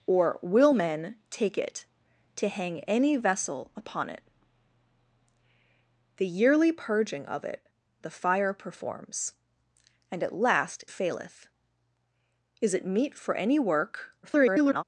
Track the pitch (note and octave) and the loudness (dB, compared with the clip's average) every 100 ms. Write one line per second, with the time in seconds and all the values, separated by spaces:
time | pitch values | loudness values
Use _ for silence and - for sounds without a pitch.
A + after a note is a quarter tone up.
0 | - F#3 E3 - F3 G#3 D4 B3 E3+ D#3 | 2 4 2 0 2 6 6 6 2 -2
1 | E3 - _ - G3+ - - - - _ | -8 -14 _ -4 -2 -2 -6 -10 -20 _
2 | _ _ _ - G3+ G#3 F3+ E3+ - A3 | _ _ _ -6 -4 -4 -6 -6 -2 2
3 | C#4+ C#4+ A3 F#3+ - C3+ - - - E3+ | 2 2 0 0 -4 -8 -10 -16 -10 -6
4 | A#2+ - _ _ _ _ _ _ _ _ | -6 -10 _ _ _ _ _ _ _ _
5 | _ _ _ _ _ _ _ _ _ _ | _ _ _ _ _ _ _ _ _ _
6 | _ _ F#3+ F3 A#3+ D4+ E4 E4 - G#3+ | _ _ -4 2 4 6 4 0 -2 -2
7 | A3 C#3+ - C#3+ - - _ _ _ _ | -2 -6 -8 -8 -8 -12 _ _ _ _
8 | D#3+ - F3+ F#3+ G3 G3+ F#3 - - G#2+ | -16 -4 0 2 0 -4 -12 -10 -10 -10
9 | - - - _ _ _ _ _ _ _ | -10 -8 -10 _ _ _ _ _ _ _
10 | _ F3+ E3 E3+ A#3+ E3+ E3 - - - | _ -6 -4 0 2 2 0 -8 -18 -6
11 | F3+ B2+ - - - _ _ _ _ _ | -4 -4 -12 -18 -20 _ _ _ _ _
12 | _ _ _ _ _ _ A3 F3+ F#3 G3 | _ _ _ _ _ _ -2 0 0 -2
13 | C#4+ - - - G#3 D4+ A3 D3+ - - | -2 -4 -6 -2 2 2 2 0 -2 -8
14 | - _ - D4 C4 D4 C#4+ G3+ | -16 _ -2 4 4 4 2 2